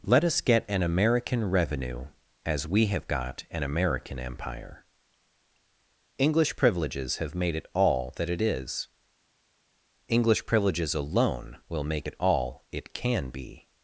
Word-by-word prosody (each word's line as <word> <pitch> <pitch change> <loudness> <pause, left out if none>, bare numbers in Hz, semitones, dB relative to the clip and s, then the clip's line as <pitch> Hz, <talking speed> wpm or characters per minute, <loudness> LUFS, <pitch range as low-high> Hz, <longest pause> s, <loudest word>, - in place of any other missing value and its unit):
Let 125 - +6
us 170 -2 +3
get 115 -3 +4
an 100 -2 0
American 110 +5 +2
revenue 65 -8 -1 0.4
as 75 -2 -1
we 105 +6 +4
have 100 -2 -2
got 65 0 -3
an 85 - -4
American 75 -1 -1
empire. 60 -1 -9 1.3
English 155 +3 +3
privileges 80 - +1
have 80 -1 -5
made 90 -2 0
it 80 - -6
all 65 -1 +3
that 85 - -2
it 85 +2 -2
is; 85 - -1 1.2
English 115 -1 +3
privileges 95 -9 +2
alone 65 -4 -1
will 80 -3 -3
make 75 0 -3
it - - -6
all 60 0 +1
it - - -8
can 115 - -1
be. 65 0 -12
85 Hz, 140 wpm, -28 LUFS, 70-110 Hz, 1.3 s, Let